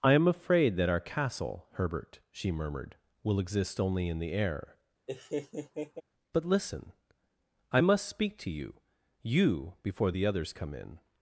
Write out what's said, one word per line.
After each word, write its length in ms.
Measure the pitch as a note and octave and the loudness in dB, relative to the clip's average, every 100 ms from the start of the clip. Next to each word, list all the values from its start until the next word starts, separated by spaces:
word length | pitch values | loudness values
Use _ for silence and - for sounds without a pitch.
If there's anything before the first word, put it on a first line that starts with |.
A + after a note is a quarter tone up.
"I 100 | C3+ | 6
am 140 | D3 E3+ | 6 6
afraid 500 | E3+ - F3 C#3 F2+ | 2 2 4 4 4
that 120 | F2 | 2
our 100 | F2 | 2
castle, 680 | - - C3+ - C#2 C2+ _ | -2 -4 -4 -4 -8 -8 _
Herbert," 480 | - F2+ D#2+ - - _ | -4 -2 -2 -8 -20 _
she 200 | - G2+ | -6 -4
murmured, 440 | D#2+ D#2 C#2+ - - _ _ | -2 -4 -6 -10 -16 _ _
"will 160 | G#2+ G2+ | -2 0
exist 400 | F#2 G2+ F#2+ - | 0 -2 -2 0
only 280 | F#2+ F#2 F2 | 0 0 -2
in 100 | D#2+ | -2
the 140 | E2 | -2
air! 480 | F#2+ G2 D2 - _ _ _ - C3+ - D3 D3 E3 D3 - D3 - _ _ _ | -2 -2 -2 -10 _ _ _ -10 -10 -6 -8 -6 -12 -10 -10 -10 -12 _ _ _
But 140 | E3 E3 | -4 0
listen. 480 | G3 - - - _ _ _ _ _ _ _ _ | -2 -2 -10 -12 _ _ _ _ _ _ _ _
I 100 | B2+ | 4
must 260 | F3+ G3+ - | 4 2 0
speak 300 | - G#3+ - | -4 -4 -4
to 120 | G2 | -8
you 300 | D2+ B1+ - _ _ _ _ | -6 -8 -12 _ _ _ _
you 520 | A2+ C#3+ F#3 D#2+ D#2 - | -2 2 4 2 -4 -8
before 300 | G2+ - G2 | -8 0 0
the 160 | F2+ G2+ | 2 0
others 260 | F#2+ D2+ | 0 -6
come 240 | - D#2 C2+ | -8 -8 -8
in." 240 | G1+ E2 _ _ | -12 -16 _ _